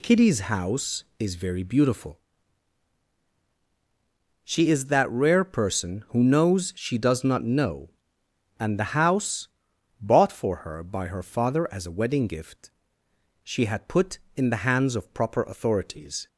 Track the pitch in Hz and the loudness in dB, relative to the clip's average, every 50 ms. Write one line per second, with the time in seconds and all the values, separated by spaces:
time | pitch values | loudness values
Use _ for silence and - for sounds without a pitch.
0 | - - 233 226 240 220 156 101 95 98 110 95 90 92 113 82 - - - - | 6 6 6 6 6 4 4 2 0 -2 -2 -2 -2 -2 -4 -4 -4 -6 -8 -8
1 | - _ _ _ 110 98 90 85 95 92 90 92 92 90 120 139 147 135 107 - | -10 _ _ _ -6 -6 -4 -4 -4 -4 -4 -4 -4 0 2 2 4 4 2 -2
2 | - 76 73 _ _ _ _ _ _ _ _ _ _ _ _ _ _ _ _ _ | -8 -16 -16 _ _ _ _ _ _ _ _ _ _ _ _ _ _ _ _ _
3 | _ _ _ _ _ _ _ _ _ _ _ _ _ _ _ _ _ _ _ _ | _ _ _ _ _ _ _ _ _ _ _ _ _ _ _ _ _ _ _ _
4 | _ _ _ _ _ _ _ _ _ - - - 165 160 160 139 135 139 143 135 | _ _ _ _ _ _ _ _ _ -4 0 2 4 4 4 0 0 0 2 2
5 | 131 - 117 120 139 156 175 185 185 185 - 123 107 95 - - - 85 90 107 | 2 0 0 2 2 4 4 2 2 0 -2 -2 -2 0 -2 -2 -4 -4 -8 -10
6 | - _ - 120 123 127 135 151 165 175 185 190 180 - - - - - 123 113 | -10 _ 2 4 4 6 6 4 4 4 2 2 0 -4 -10 -10 -6 -4 -4 0
7 | 113 123 127 123 - 135 131 113 - 113 123 147 143 98 76 69 69 - _ _ | 2 0 0 2 0 0 0 0 -2 -2 0 0 0 -2 -4 -8 -12 -18 _ _
8 | _ _ _ _ _ _ _ _ _ _ _ _ 117 107 104 101 107 - - 151 | _ _ _ _ _ _ _ _ _ _ _ _ -4 -2 -2 -2 -2 -2 0 2
9 | 160 170 185 208 - - - - - _ _ _ _ _ _ _ _ _ _ _ | 2 2 2 0 -2 -4 -6 -8 -8 _ _ _ _ _ _ _ _ _ _ _
10 | 107 101 120 151 202 196 - - - 101 87 - - 82 78 80 85 90 98 95 | 2 6 6 6 6 4 0 -6 -4 -4 -4 -4 -8 -12 -12 -10 -10 -8 -6 -6
11 | 92 87 95 92 90 - - 117 117 127 135 160 170 - 101 95 87 87 85 92 | -6 -6 -6 -10 -10 -6 -2 -2 -2 0 0 -2 -4 -4 -6 -10 -10 -8 -4 -4
12 | 113 123 143 143 123 98 80 78 80 - - _ - - _ _ _ _ _ _ | -2 0 0 0 0 -2 -4 -8 -12 -14 -20 _ -20 -20 _ _ _ _ _ _
13 | _ _ _ _ _ _ _ _ _ - - - 120 104 110 101 _ - - 170 | _ _ _ _ _ _ _ _ _ -8 -2 -2 0 0 -2 -6 _ 0 0 0
14 | 190 - - - - _ _ - 131 120 117 107 92 131 127 131 135 135 120 107 | 0 0 -6 -16 -16 _ _ -2 0 0 0 0 0 0 2 2 2 0 0 -2
15 | - _ _ - 117 110 - 127 107 - 98 - - 117 110 98 90 - - 80 | -6 _ _ -4 -4 -2 -2 -4 -4 -4 -8 -4 -2 0 0 0 -2 -6 -14 -16
16 | 73 71 - - - _ _ | -14 -10 -10 -10 -12 _ _